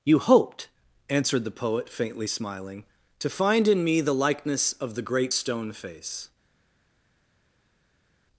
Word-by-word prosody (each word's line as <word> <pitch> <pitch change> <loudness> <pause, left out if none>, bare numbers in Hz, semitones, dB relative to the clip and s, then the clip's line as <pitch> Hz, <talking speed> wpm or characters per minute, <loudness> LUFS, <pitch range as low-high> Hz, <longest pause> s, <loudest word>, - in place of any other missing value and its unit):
'You 155 +1 +6
hoped,' - - +4 0.4
answered 140 -3 +1
the 110 - -6
poet, 115 +3 -3
faintly 110 -2 -5
smiling, 100 -1 -7 0.3
'to - - -2
find 215 +3 +3
in 200 -5 +5
me 165 -1 +3
the 150 -3 +1
likeness 145 0 +1
of 130 -6 -8
the 120 - -4
Great 130 +2 0
Stone 115 -4 -2
Face. - - -10
130 Hz, 130 wpm, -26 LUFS, 110-150 Hz, 0.4 s, You